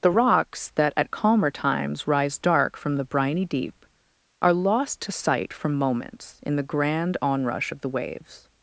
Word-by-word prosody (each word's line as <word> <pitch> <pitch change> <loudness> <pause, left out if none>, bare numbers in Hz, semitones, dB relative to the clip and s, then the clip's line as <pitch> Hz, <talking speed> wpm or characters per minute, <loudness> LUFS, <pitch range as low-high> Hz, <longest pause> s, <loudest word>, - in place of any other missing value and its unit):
The 180 - +5
rocks 235 +5 +3
that 150 -1 +3
at 150 - 0
calmer 215 -7 +3
times 70 - -2
rise 140 -1 +2
dark 175 -1 +2
from 145 -1 -3
the 140 - -1
briny 140 +6 0
deep 140 -8 -5 0.6
are 180 -1 +5
lost 210 +10 0
to - - -5
sight - - -1
for - - -5
moments 135 -4 -3
in 145 - -2
the 145 - -1
grand 155 +5 -1
onrush 135 -3 -1
of - - -10
the 135 - -4
waves. 130 -1 -8
145 Hz, 175 wpm, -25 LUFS, 140-175 Hz, 0.6 s, The